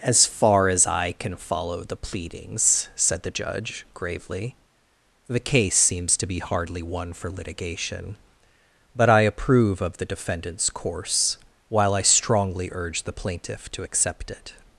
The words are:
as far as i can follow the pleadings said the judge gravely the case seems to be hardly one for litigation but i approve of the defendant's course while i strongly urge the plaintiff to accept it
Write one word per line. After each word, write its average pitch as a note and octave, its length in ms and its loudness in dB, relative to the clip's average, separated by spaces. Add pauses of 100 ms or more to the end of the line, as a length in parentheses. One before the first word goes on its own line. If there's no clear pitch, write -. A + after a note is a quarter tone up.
as B2 220 6
far G2+ 420 4
as F#2 200 4
i F2 240 -2
can F#2 240 -8
follow E2+ 480 -6
the - 120 -8
pleadings - 1000 -2
said - 260 0
the - 80 -6
judge - 640 -6
gravely F2+ 600 -8 (720)
the B2 120 -2
case A2+ 380 2
seems F2 400 2
to - 80 -4
be F#2 140 -4
hardly F2 420 -4
one F2 320 -6
for F2 180 -8
litigation F2+ 880 -8 (760)
but A#2 140 6
i A2 120 8
approve G#2+ 580 4
of F2 180 -4
the F#2 80 -4
defendant's F2 680 -4
course - 640 -2 (320)
while G2+ 240 4
i G2 80 0
strongly F#2+ 720 2
urge F2 320 -6
the - 100 -8
plaintiff - 600 -8
to F#2+ 100 -8
accept - 500 -4
it - 220 -14 (240)